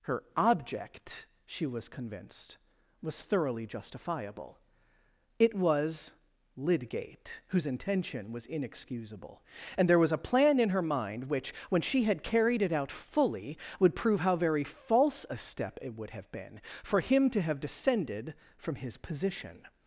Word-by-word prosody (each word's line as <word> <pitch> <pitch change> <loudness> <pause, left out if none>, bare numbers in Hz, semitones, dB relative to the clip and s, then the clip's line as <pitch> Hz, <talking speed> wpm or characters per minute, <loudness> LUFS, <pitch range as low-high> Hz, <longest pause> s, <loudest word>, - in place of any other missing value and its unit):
Her - - -3
object, 450 -1 0 0.2
she 160 - -4
was 120 -4 -6
convinced, 115 -5 -11 0.4
was 155 -2 -6
thoroughly 135 - 0
justifiable: - - -8 0.8
it 230 -1 +6
was 155 -4 +1 0.4
Lydgate 440 - -3
whose 180 -5 0
intention 140 - -3
was 120 -1 -8
inexcusable; 120 -7 -8 0.3
and 185 -2 +4
there 175 -1 +9
was 165 -1 +5
a - - -2
plan 275 +3 +6
in 230 -4 +5
her 190 0 +2
mind 130 - -2
which, 135 -2 -3
when 180 -3 +3
she 260 +4 +2
had 210 -3 +1
carried 230 0 +3
it 185 -4 +2
out 145 -3 -1
fully, 235 - -1 0.2
would 180 -4 +6
prove 210 -6 +2
how 185 +1 +3
very 160 -4 +1
false 265 - +2
a - - -6
step - - -5
it - - -9
would - - -10
have - - -13
been - - -12 0.2
for - - +3
him 270 0 +5
to 210 -4 +1
have 155 -4 -2
descended 150 - -1 0.2
from 160 -4 -6
his 125 -2 -9
position. 175 +4 -5
165 Hz, 150 wpm, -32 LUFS, 140-225 Hz, 0.8 s, there